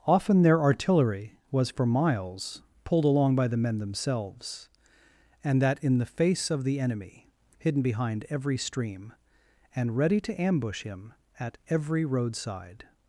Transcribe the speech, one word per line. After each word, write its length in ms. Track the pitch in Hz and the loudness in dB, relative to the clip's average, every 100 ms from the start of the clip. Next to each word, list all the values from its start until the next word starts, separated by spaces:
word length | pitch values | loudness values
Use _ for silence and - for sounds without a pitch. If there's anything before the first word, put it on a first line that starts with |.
| - | 4
Often 340 | 185 - 196 | 2 6 6
their 180 | 170 165 | 6 6
artillery 720 | 143 - - 180 120 98 110 _ _ | 4 2 4 4 4 0 -10 _ _
was 180 | 135 127 | 0 0
for 160 | - | 0
miles 760 | 120 120 165 113 92 95 - - _ _ | 0 2 2 0 -4 -10 -14 -14 _ _
pulled 220 | - 165 | -2 2
along 300 | 147 143 135 | 4 4 4
by 120 | 131 123 | 2 2
the 100 | 117 | 0
men 220 | 117 110 | 0 -2
themselves, 920 | 104 98 - 123 98 123 - - - _ _ _ _ _ _ _ | -6 -6 -4 -4 -6 -12 -16 -16 -18 _ _ _ _ _ _ _
and 180 | 147 131 | 0 2
that 180 | 131 139 | 2 0
in 160 | 143 127 | 0 0
the 80 | |
face 440 | 117 - 170 180 - | 0 0 0 0 -2
of 140 | 151 | -4
the 160 | 131 139 | -2 -2
enemy, 520 | 127 107 92 - _ _ _ _ | -2 -4 -10 -20 _ _ _ _
hidden 240 | 165 143 | -2 0
behind 440 | 127 110 120 107 - | -2 -2 -2 -4 -6
every 280 | 147 143 131 | -6 -4 -4
stream, 560 | - - 113 95 107 _ _ _ _ _ _ | -4 -6 -6 -10 -18 _ _ _ _ _ _
and 220 | - 120 117 | -4 -2 0
ready 220 | 156 208 | 2 0
to 200 | - 214 | -2 -4
ambush 420 | 185 165 117 98 | 0 0 -2 -8
him 300 | 110 95 107 _ _ - | -12 -14 -18 _ _ -12
at 200 | 120 - - | -12 -12 -4
every 360 | 160 151 160 | -4 -2 -2
roadside. 840 | 156 131 120 113 120 95 90 92 - _ | 0 0 -2 -6 -10 -10 -14 -20 -20 _